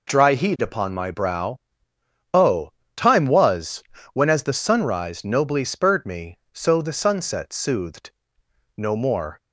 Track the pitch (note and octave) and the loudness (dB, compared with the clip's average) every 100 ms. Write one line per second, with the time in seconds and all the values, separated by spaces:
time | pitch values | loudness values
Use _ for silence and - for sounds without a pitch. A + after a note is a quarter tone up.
0 | - C#3 C#3 C3+ F#3+ E3 A2+ A2+ F#2+ F#2 | 0 6 6 4 0 -2 -4 -2 -4 -4
1 | F#2 F2+ F#2+ F2 F#2+ C3 _ _ _ _ | -6 -2 -2 -2 -6 -8 _ _ _ _
2 | _ _ _ F3+ E3 F2 D2 _ _ - | _ _ _ 4 4 2 -6 _ _ 0
3 | A3+ A#3+ C#3 E3 C#3 F2+ D#2+ - _ - | 2 4 4 4 4 2 -6 -14 _ -20
4 | - - D3 D#3 - C3+ - A#3 D3 F2+ | -10 0 2 2 0 -4 0 0 0 -4
5 | E2+ F2 G2 B2 C#3+ C#3+ B2+ - F#3 G3 | -6 -8 -2 -2 0 -2 -4 0 0 0
6 | G2+ F2 E2+ - _ - - E3 D#3+ D3 | -4 -10 -12 -18 _ -4 0 0 -2 -2
7 | G3+ G3+ - F#2 D2 - - A#2 F2 - | -2 -2 -4 -6 -8 -8 -4 -4 -4 -12
8 | - _ _ _ _ _ _ - G#2+ G#2+ | -20 _ _ _ _ _ _ -8 -4 -2
9 | C3 G2+ D#2 - _ | -2 -2 -6 -12 _